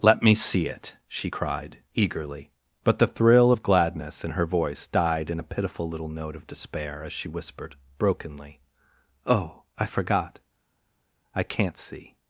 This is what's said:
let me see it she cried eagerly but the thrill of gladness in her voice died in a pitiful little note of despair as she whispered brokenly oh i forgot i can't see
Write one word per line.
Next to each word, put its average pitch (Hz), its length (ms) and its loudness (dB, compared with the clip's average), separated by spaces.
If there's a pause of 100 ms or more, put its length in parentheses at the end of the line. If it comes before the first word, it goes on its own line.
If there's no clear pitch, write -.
let 110 200 6
me 110 100 8
see 90 340 0
it - 300 -10 (100)
she - 220 -8
cried 71 520 -6 (140)
eagerly 76 580 -2 (340)
but 110 140 2
the 120 80 6
thrill 120 440 6
of 117 140 2
gladness 80 600 0
in 82 80 -4
her 85 140 0
voice 80 400 -2
died 80 440 0
in 82 100 -4
a 82 60 -6
pitiful - 440 -6
little 80 220 -6
note 78 260 -8
of 76 120 -16
despair 76 560 -10
as 78 100 -10
she - 160 -10
whispered - 480 -10 (200)
brokenly 73 640 -4 (680)
oh 95 380 0 (140)
i - 80 0
forgot 92 540 -2 (960)
i 95 80 -2
can't - 340 -2
see - 380 -14 (140)